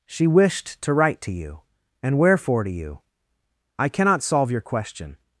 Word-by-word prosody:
"She 165 - -1
wished 185 +3 +2
to 145 -4 -1
write 155 0 +2
to - - -8
you; 80 -4 -12 0.4
and 135 +2 -1
wherefore 160 - +3
to 95 - -7
you?" 75 -5 -11 0.8
"I 135 +2 0
cannot 195 0 +2
solve 140 -5 0
your 120 -2 -3
question." 105 - -9
135 Hz, 165 wpm, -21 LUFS, -, 0.8 s, wherefore